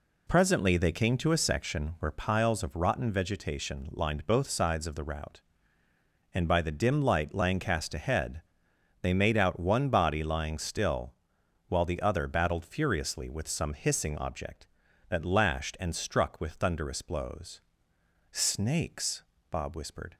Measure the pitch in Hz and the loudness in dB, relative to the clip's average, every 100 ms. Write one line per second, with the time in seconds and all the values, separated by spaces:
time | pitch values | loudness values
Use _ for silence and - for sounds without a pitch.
0 | _ _ - 170 185 185 95 87 85 80 | _ _ 2 4 6 4 4 4 4 2
1 | 110 127 156 160 - - - 85 76 85 | 2 2 2 2 2 -2 -2 -4 -4 -4
2 | 78 - - 107 113 110 - 82 90 - | -4 -4 0 2 2 2 -4 0 0 2
3 | 123 95 90 101 - 71 - 71 65 - | 0 0 -2 -4 -4 -6 -6 -6 -8 -4
4 | 80 73 - 120 139 - 87 80 80 73 | -2 -2 2 2 2 0 0 0 -4 -6
5 | 76 73 - - _ _ _ _ _ _ | -8 -8 -10 -18 _ _ _ _ _ _
6 | _ _ _ 98 85 87 80 76 117 147 | _ _ _ 0 4 4 4 0 2 4
7 | 135 85 76 98 90 92 - 82 - 80 | 4 2 0 0 0 0 0 -2 -2 -6
8 | - 113 62 69 _ _ _ _ _ _ | -2 -2 -2 -10 _ _ _ _ _ _
9 | 90 92 104 110 92 - 87 117 139 110 | 0 4 4 6 2 2 0 2 4 4
10 | 80 76 78 80 78 78 - - 92 65 | 4 0 -2 -2 -2 -4 -6 -2 0 0
11 | 62 _ _ _ _ _ _ 90 87 90 | -6 _ _ _ _ _ _ 0 2 2
12 | 98 87 71 85 85 85 - - 151 85 | 2 2 0 0 2 0 -4 -2 0 0
13 | - - 62 76 - - 76 71 147 147 | -2 -6 -8 -8 -6 -4 -4 -2 -2 -2
14 | 80 76 65 - - - - _ _ _ | -2 -4 -6 -6 -12 -14 -20 _ _ _
15 | _ 85 87 98 101 65 - - 87 80 | _ -2 2 4 4 0 -8 -4 -4 -4
16 | - 123 85 - 78 - 92 80 73 - | -2 0 0 -2 -8 -2 -2 0 -4 -6
17 | - 76 64 - 87 - _ _ _ _ | -6 -6 -6 -10 -14 -18 _ _ _ _
18 | _ _ _ - - - 104 165 - - | _ _ _ -2 -2 0 0 0 -4 -6
19 | - - _ _ _ 82 73 80 73 - | -6 -6 _ _ _ -6 -4 -6 -10 -10
20 | 78 | -12